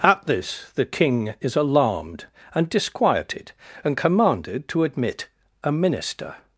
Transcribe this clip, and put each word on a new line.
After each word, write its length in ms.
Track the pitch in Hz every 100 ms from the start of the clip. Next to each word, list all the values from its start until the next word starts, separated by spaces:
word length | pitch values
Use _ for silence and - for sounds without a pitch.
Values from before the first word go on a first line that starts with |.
At 220 | 180 196
this 460 | - 104 - - -
the 140 | -
King 500 | 120 - 151 123 107 -
is 160 | 135 151
alarmed 680 | 147 143 123 87 80 82 - _ -
and 140 | 160 165
disquieted 840 | 214 - - 208 101 - - - - - -
and 140 | 147 135
commanded 720 | 165 190 214 107 82 113 -
to 160 | 165
admit 420 | 160 - 117 - - _ _ _
a 80 | 147
Minister. 680 | 151 180 104 - - 73 - _